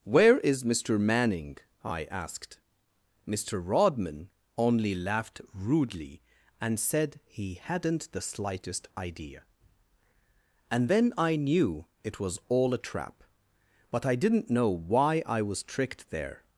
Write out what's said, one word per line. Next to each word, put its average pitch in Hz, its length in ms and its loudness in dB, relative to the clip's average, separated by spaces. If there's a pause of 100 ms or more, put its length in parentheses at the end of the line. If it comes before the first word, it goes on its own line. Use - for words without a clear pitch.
"'Where 202 360 8
is 135 260 2
Mister 117 320 2
Manning?' 104 600 2 (280)
I 82 200 -4
asked. - 540 -10 (680)
Mister 101 340 -4
Rodman 98 680 0 (280)
only 113 380 2
laughed 98 460 -4 (120)
rudely 95 720 -2 (360)
and 113 200 -2
said 151 480 -2
he 98 260 -8
hadn't 165 580 -4
the 113 100 -6
slightest 95 640 -6 (100)
idea. 80 460 -10 (1300)
And 120 180 2
then 226 300 4
I 165 180 2
knew 139 520 0 (180)
it - 160 -6
was 92 260 -4
all 127 260 2
a 120 60 -2
trap, - 460 -10 (680)
but 120 140 -2
I 131 100 2
didn't 208 340 2
know 120 200 2
why 120 580 2
I 110 160 0
was 101 220 -4
tricked - 460 -6
there. 71 340 -8 (120)